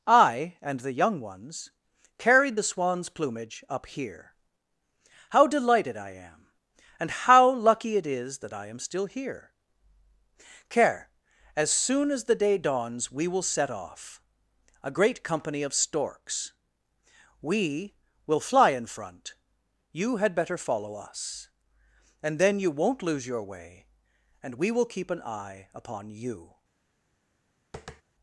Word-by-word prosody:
I 180 Hz, -7 st, +6 dB
and 140 Hz, -2 st, -6 dB
the 135 Hz, +2 st, -7 dB
young 175 Hz, -, +1 dB
ones 105 Hz, -, -13 dB, 0.5 s
carried 260 Hz, 0 st, +6 dB
the 210 Hz, -, -1 dB
swans' 180 Hz, -3 st, -1 dB
plumage 115 Hz, -8 st, -8 dB
up -, -, -7 dB
here! -, -, -11 dB, 1.0 s
How 280 Hz, +6 st, +8 dB
delighted 240 Hz, -, +2 dB
I 100 Hz, -2 st, -12 dB
am, 90 Hz, -4 st, -21 dB, 0.5 s
and -, -, -5 dB
how 255 Hz, 0 st, +8 dB
lucky 225 Hz, -3 st, +2 dB
it 190 Hz, -, -2 dB
is 135 Hz, 0 st, -6 dB
that 110 Hz, -, -13 dB
I 105 Hz, -1 st, -11 dB
am 115 Hz, +3 st, -14 dB
still 185 Hz, +9 st, -4 dB
here; 270 Hz, -, -10 dB, 1.2 s
care -, -, +2 dB, 0.4 s
as 150 Hz, 0 st, +1 dB
soon 285 Hz, +3 st, +3 dB
as 270 Hz, -6 st, -3 dB
the 230 Hz, -, +3 dB
day 205 Hz, -2 st, +2 dB
dawns 120 Hz, -8 st, -3 dB
we 150 Hz, +6 st, -3 dB
will 185 Hz, +1 st, -2 dB
set 150 Hz, -5 st, 0 dB
off, -, -, -13 dB, 0.6 s
a 135 Hz, -, -7 dB
great 205 Hz, -, +1 dB
company 155 Hz, -2 st, -4 dB
of 140 Hz, -, -6 dB
storks. -, -, -2 dB, 0.9 s
We 180 Hz, +2 st, -3 dB, 0.3 s
will 155 Hz, 0 st, +2 dB
fly 260 Hz, +1 st, +6 dB
in 125 Hz, -4 st, -5 dB
front, 95 Hz, -4 st, -13 dB, 0.6 s
you 220 Hz, +10 st, -3 dB
had 215 Hz, -3 st, 0 dB
better 175 Hz, 0 st, -2 dB
follow 105 Hz, -9 st, -5 dB
us, 100 Hz, -, -10 dB, 0.7 s
and 155 Hz, 0 st, -4 dB
then 200 Hz, +2 st, +4 dB
you 185 Hz, -3 st, 0 dB
won't 190 Hz, -, -1 dB
lose 150 Hz, -7 st, -3 dB
your 120 Hz, -3 st, -5 dB
way, 90 Hz, -1 st, -18 dB, 0.5 s
and 135 Hz, -3 st, -12 dB
we 185 Hz, -, -1 dB
will 240 Hz, 0 st, +1 dB
keep 185 Hz, -5 st, -9 dB
an 175 Hz, -, -4 dB
eye 100 Hz, -4 st, -12 dB
upon 105 Hz, 0 st, -13 dB
you." 110 Hz, -5 st, -12 dB
160 Hz, 140 wpm, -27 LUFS, -, 1.2 s, How